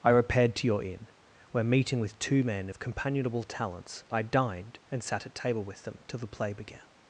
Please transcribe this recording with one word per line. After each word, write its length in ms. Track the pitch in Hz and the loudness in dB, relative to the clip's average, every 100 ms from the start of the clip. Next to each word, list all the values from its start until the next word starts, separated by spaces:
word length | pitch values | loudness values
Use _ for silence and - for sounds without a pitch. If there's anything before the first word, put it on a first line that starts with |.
I 60 | 123 | 8
repaired 460 | 120 120 127 120 - | 6 6 4 4 4
to 100 | 123 | 0
your 160 | 104 | 0
inn, 240 | 95 90 110 _ _ _ - | -2 -10 -16 _ _ _ -4
where 120 | 123 | 0
meeting 360 | 113 131 127 123 | 4 4 4 0
with 180 | 107 - | -2 -4
two 240 | - 139 | 2 2
men 260 | 123 98 95 | 2 -2 -6
of 120 | - | -8
companionable 640 | - - 139 139 123 117 | -8 -4 -2 0 0 -2
talents, 600 | 107 - 110 87 - - - | -6 -6 -4 -6 -12 -16 -4
I 120 | 113 | -4
dined 560 | 110 135 123 90 107 - _ | 2 2 2 -4 -10 -16 _
and 100 | 131 | -8
sat 240 | - 104 - | -4 -6 -6
at 80 | |
table 300 | - 127 113 | -6 -2 -2
with 200 | 101 - | -4 -10
them 160 | - - - | -12 -14 -10
till 120 | 123 | -10
the 80 | 117 | -10
play 260 | - 107 | -6 -6
began. 280 | 101 107 - - _ | -6 -14 -18 -20 _